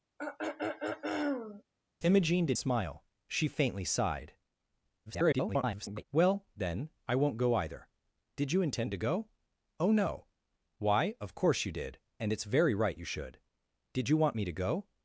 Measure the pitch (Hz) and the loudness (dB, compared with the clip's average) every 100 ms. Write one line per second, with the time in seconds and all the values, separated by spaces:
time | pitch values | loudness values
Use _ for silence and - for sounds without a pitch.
0 | _ _ 294 - 311 - 320 - 311 311 | _ _ -10 -6 -8 -4 -6 -4 -6 -6
1 | 302 311 285 262 220 202 _ _ _ _ | -4 -2 0 -2 -6 -14 _ _ _ _
2 | 165 196 160 180 160 123 131 120 85 - | 2 4 4 2 2 0 0 0 -2 -8
3 | _ _ _ - 151 - 135 98 87 - | _ _ _ -2 -2 0 0 0 -4 0
4 | 101 71 67 _ _ _ _ _ _ _ | 0 -2 -8 _ _ _ _ _ _ _
5 | 107 147 165 131 139 139 123 101 104 104 | -14 0 2 2 0 0 -2 -4 -8 -10
6 | - 147 180 196 _ - 90 85 156 _ | -2 2 4 2 _ -4 -2 -2 -6 _
7 | - 127 143 113 123 113 80 73 - _ | -2 0 0 2 2 2 0 -8 -16 _
8 | _ _ _ - 139 175 170 117 117 95 | _ _ _ -6 0 0 0 0 -2 -2
9 | 107 180 220 _ _ _ _ _ 180 220 | 0 -2 -4 _ _ _ _ _ 2 2
10 | 185 69 - _ _ _ _ _ 104 104 | 2 -4 -12 _ _ _ _ _ 2 4
11 | 175 - 104 - 180 139 98 82 67 64 | 2 -4 -10 0 2 2 -2 -4 -6 -10
12 | _ _ 107 107 101 127 170 101 107 80 | _ _ -2 -2 0 2 4 4 0 -2
13 | 85 - 67 - _ _ _ _ _ 127 | -8 -8 -8 -14 _ _ _ _ _ -4
14 | 117 156 151 113 92 82 92 170 - _ | 2 4 4 0 -2 -2 -2 -2 -6 _